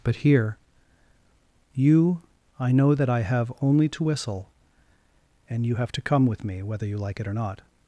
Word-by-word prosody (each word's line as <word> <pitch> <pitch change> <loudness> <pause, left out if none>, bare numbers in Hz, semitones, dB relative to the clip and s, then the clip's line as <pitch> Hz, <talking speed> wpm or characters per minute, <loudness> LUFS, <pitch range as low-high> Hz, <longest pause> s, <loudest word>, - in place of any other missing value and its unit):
But 120 -1 -1
here, 125 -8 +3 1.2
you 160 +6 +4 0.4
I 125 -1 0
know 135 +3 +5
that 140 -3 0
I 120 -1 +1
have 120 +1 -1
only 145 +3 +4
to 150 +3 -6
whistle 120 - -3 1.0
and 115 0 -3
you 120 0 -1
have 120 0 -4
to 140 - -4
come 135 0 +3
with 110 -5 -2
me 95 -3 -7
whether 110 +2 -7
you 105 0 -5
like 100 -1 -7
it 110 - -6
or 100 - -6
not. 105 -2 -6
120 Hz, 185 wpm, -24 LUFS, 110-140 Hz, 1.2 s, know